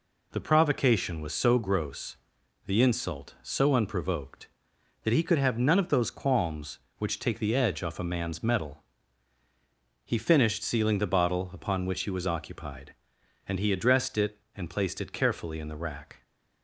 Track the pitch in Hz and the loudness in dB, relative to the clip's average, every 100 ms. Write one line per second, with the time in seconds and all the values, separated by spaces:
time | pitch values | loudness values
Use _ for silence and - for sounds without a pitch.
0 | _ _ _ 104 - 156 151 139 131 110 | _ _ _ -8 2 4 4 4 4 4
1 | - 82 78 - 123 123 101 95 73 - | 0 -6 -6 0 2 2 2 0 0 -8
2 | - - _ _ _ _ - 101 127 110 | -14 -16 _ _ _ _ -2 4 4 2
3 | - 71 - - - - 143 131 104 92 | -4 -6 -10 -18 -10 0 4 4 2 -2
4 | 82 82 69 - - _ _ _ _ _ | -2 -2 -4 -16 -20 _ _ _ _ _
5 | 113 127 - 151 135 113 127 185 185 131 | 0 0 2 2 2 2 2 2 2 0
6 | 113 - 135 123 85 78 76 - _ _ | 0 -2 0 2 0 -4 -10 -14 _ _
7 | 104 - - 107 107 123 117 87 87 - | -4 -2 -4 -2 0 2 0 0 -6 -4
8 | 87 87 85 82 113 117 78 71 _ _ | -4 -2 -4 -2 0 0 -2 -12 _ _
9 | _ _ _ _ _ _ _ _ _ _ | _ _ _ _ _ _ _ _ _ _
10 | _ 113 - 160 113 - - 117 110 104 | _ -2 4 4 4 0 -2 0 2 2
11 | 95 92 87 90 92 87 - 95 92 92 | 2 2 2 0 -4 -8 -2 -2 -2 -4
12 | - 92 87 82 - - 76 69 69 - | -4 -4 -2 -4 -6 -10 -10 -10 -16 -20
13 | _ _ _ _ - 95 104 95 113 131 | _ _ _ _ -6 -2 0 2 4 2
14 | - 107 104 - _ - 87 - 95 - | 2 0 0 -2 _ -10 -6 -2 -2 -2
15 | 95 - 127 - 85 80 76 76 80 73 | -10 -2 -2 -2 -6 -6 -6 -6 -8 -8
16 | 71 - _ _ _ _ | -16 -20 _ _ _ _